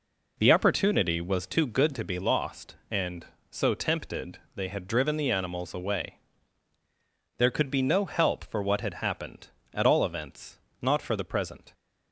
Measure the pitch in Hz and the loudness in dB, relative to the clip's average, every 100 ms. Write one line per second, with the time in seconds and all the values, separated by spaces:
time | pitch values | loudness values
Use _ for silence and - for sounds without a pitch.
0 | _ _ _ _ 113 170 196 - 202 180 | _ _ _ _ 6 8 6 4 2 2
1 | 85 82 87 92 - - 139 110 156 131 | 2 0 0 -2 0 0 0 2 0 0
2 | 92 90 98 120 73 - - - _ 104 | -4 -2 0 0 -2 -8 -18 -20 _ -4
3 | 90 90 - _ _ - 131 107 - 160 | -4 -6 -14 _ _ 0 0 0 -2 -2
4 | - 78 67 - _ - 92 101 92 113 | -4 -6 -6 -12 _ -8 -6 -6 0 0
5 | 139 151 143 98 90 90 87 90 92 98 | 2 0 0 0 -2 -4 -6 -6 -2 -4
6 | - - _ _ _ _ _ _ _ _ | -4 -14 _ _ _ _ _ _ _ _
7 | _ _ _ - 123 - 139 135 131 180 | _ _ _ 0 2 2 0 2 2 0
8 | 196 - 156 80 - 110 101 104 110 - | 0 2 2 0 -4 -2 0 0 -2 -4
9 | 107 90 69 - - _ _ 104 113 156 | -4 -4 -8 -12 -20 _ _ 2 2 4
10 | 98 82 76 - - - _ _ 123 147 | 0 -4 -8 -12 -18 -20 _ _ -2 -2
11 | - 104 92 107 90 71 - _ _ _ | -2 -4 0 -2 -4 -10 -20 _ _ _
12 | _ | _